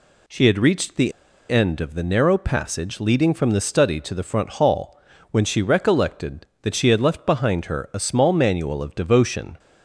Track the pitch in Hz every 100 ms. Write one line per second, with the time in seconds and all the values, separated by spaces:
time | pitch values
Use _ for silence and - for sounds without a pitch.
0 | _ _ _ - 123 101 127 190 - -
1 | 120 - _ _ - 117 98 78 78 80
2 | 85 101 156 190 - - - - 90 -
3 | 107 127 160 160 127 101 - - 131 78
4 | - 90 - 113 - - 147 80 - _
5 | _ - _ 117 107 113 98 175 - 160
6 | 85 - 76 73 - _ 107 - 127 110
7 | 139 170 - 139 123 90 - 73 - 98
8 | - 123 147 180 120 90 76 71 73 -
9 | 87 120 120 - 76 87 _ _